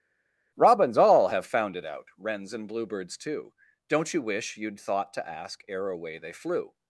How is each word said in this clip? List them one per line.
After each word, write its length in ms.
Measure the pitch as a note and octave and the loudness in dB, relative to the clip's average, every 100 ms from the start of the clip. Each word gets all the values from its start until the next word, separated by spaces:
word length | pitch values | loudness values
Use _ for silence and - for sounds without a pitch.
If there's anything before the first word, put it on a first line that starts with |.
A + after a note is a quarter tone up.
| _ _ _ _ _ | _ _ _ _ _
Robins 420 | - F3+ A3+ D3+ A2+ | 4 6 6 4 6
all 320 | G#3 E3 F#2 | 8 8 6
have 200 | F#2+ - | 0 0
found 300 | A#2+ G#2+ F2+ | -2 -2 -6
it 80 | |
out, 220 | D#2+ C#2+ - _ | -10 -12 -16 _
Wrens 360 | G2+ G#2+ F#2+ | -8 -6 -8
and 140 | A2 G#2+ | -12 -8
bluebirds 500 | A2+ A2 G2+ F2+ - | -8 -6 -8 -10 -12
too, 360 | D3+ C3+ - _ _ _ _ | -8 -8 -10 _ _ _ _
Don't 240 | D3 E3 | 0 0
you 80 | E3 | -4
wish 360 | A2 G2+ - - | -2 -4 -6 -8
you'd 240 | G#2+ G2+ | -10 -8
thought 320 | - G2 G2 | -4 -2 -2
to 160 | - - | -8 -10
ask 340 | D#2+ F#2 - - | -10 -12 -16 -10
Ere 200 | F#2+ G2 | -6 -6
away 300 | F2 E2 D#2+ | -6 -8 -12
they 140 | D#2+ | -14
flew? 400 | - E3 E3 - _ | -12 -6 -6 -6 _